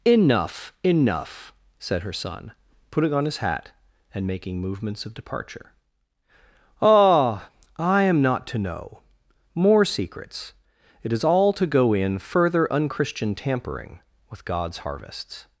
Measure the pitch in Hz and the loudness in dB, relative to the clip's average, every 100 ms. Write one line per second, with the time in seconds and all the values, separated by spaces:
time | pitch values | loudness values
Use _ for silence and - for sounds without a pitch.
0 | 233 233 165 113 80 - - _ 185 170 | 4 6 6 4 0 -8 -18 _ 0 4
1 | 123 82 - - - _ _ _ - 90 | 2 0 -6 -16 -20 _ _ _ -6 -4
2 | 90 - 98 85 - - _ _ _ - | -4 -8 -10 -10 -16 -20 _ _ _ -2
3 | 156 143 147 - 98 76 - _ _ _ | 0 0 -2 -2 -2 -4 -8 _ _ _
4 | _ 101 95 92 95 90 92 98 107 104 | _ -6 -4 -6 -6 -6 -6 -6 -8 -8
5 | 143 117 - 120 - - - _ _ _ | -12 -14 -10 -10 -10 -16 -20 _ _ _
6 | _ _ _ _ _ _ _ _ 214 214 | _ _ _ _ _ _ _ _ 4 6
7 | 196 165 127 98 - _ _ - 170 196 | 6 6 2 -2 -12 _ _ -4 0 2
8 | 196 165 135 127 - 113 95 - - - | 4 4 2 0 -4 -4 -4 -6 -12 -18
9 | _ _ _ _ _ 170 190 214 202 - | _ _ _ _ _ 0 4 4 2 -2
10 | 90 - - - - _ _ _ _ _ | -6 -10 -16 -16 -16 _ _ _ _ _
11 | - 113 160 180 202 196 180 143 123 104 | -4 0 2 4 2 2 0 4 4 2
12 | 95 98 - 180 170 170 160 143 151 - | 0 -2 -2 0 2 2 0 0 -2 -4
13 | 143 - 107 101 139 127 - 65 - - | -4 -2 -4 -4 -4 -4 -4 -10 -12 -18
14 | _ _ _ - - 87 85 - - 71 | _ _ _ -16 -6 -4 -4 -6 -8 -10
15 | - - - - - _ | -12 -16 -16 -18 -20 _